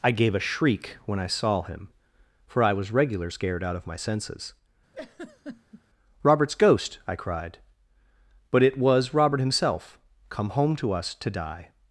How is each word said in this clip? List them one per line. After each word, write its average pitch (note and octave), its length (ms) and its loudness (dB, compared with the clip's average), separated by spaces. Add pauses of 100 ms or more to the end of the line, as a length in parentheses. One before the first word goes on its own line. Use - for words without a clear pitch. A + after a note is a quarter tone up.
I B2+ 80 4
gave A2+ 240 2
a G2 40 0
shriek - 640 -2
when G2+ 140 -2
I F#2 80 -2
saw G#2 340 0
him, F#2 280 -12 (580)
for B2 160 2
I G#2 100 4
was G2 180 -2
regular A2 380 0
scared F2+ 360 -4
out F2+ 120 -2
of F2 120 -8
my E2 100 -10
senses. - 560 -8 (1700)
"Robert's D3 320 2
ghost!" - 520 4
I F#2 80 -6
cried; E2+ 440 -8 (920)
but B2+ 120 6
it C3+ 140 4
was C3 380 2
Robert D3 260 4
himself, C3 580 -2 (300)
come G#2 220 -4
home D3 260 2
to A2 160 -2
us E2+ 220 -4
to - 160 -6
die. E2+ 400 -8 (200)